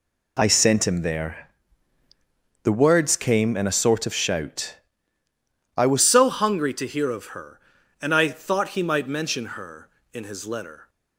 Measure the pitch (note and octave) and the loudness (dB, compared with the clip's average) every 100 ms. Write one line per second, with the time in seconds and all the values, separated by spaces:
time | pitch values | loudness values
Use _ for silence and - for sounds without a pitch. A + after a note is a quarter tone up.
0 | _ _ _ - A2 - A2+ G#2+ - F2 | _ _ _ 0 2 4 4 4 2 -2
1 | E2 D#2 D#2+ - - _ _ _ _ _ | -2 -4 -6 -8 -20 _ _ _ _ _
2 | _ _ _ _ _ _ - G#2+ D3 E3+ | _ _ _ _ _ _ -2 4 6 4
3 | D3 - - A2 A2 G2+ G2+ - A#2+ A2 | 2 -2 2 2 2 0 -2 0 2 2
4 | A2 - - F2 C#2+ - - - _ _ | 0 -4 -2 -4 -6 -10 -12 -14 _ _
5 | _ _ _ _ _ _ _ - B2+ C3+ | _ _ _ _ _ _ _ 0 2 4
6 | - B3 C4 - G#3+ F#3+ D3 - B2+ D3 | 4 6 4 2 -2 0 -2 -4 -8 -4
7 | C#3+ A2 - F#2 D2 D2+ _ _ _ _ | -4 -6 -10 -16 -16 -20 _ _ _ _
8 | D3 D#3+ D#3+ - - F#3+ F#3+ G3 E3+ D3+ | 0 2 2 -2 -2 -2 -2 -4 -2 -2
9 | B2+ D3 D#3 C3+ A2 - F2+ D#2 - _ | -2 -6 -6 -6 -8 -12 -14 -18 -20 _
10 | _ A#2+ G#2 F#2+ G#2 A2+ E2+ D#2 - _ | _ -14 -12 -12 -8 -8 -10 -18 -20 _
11 | _ | _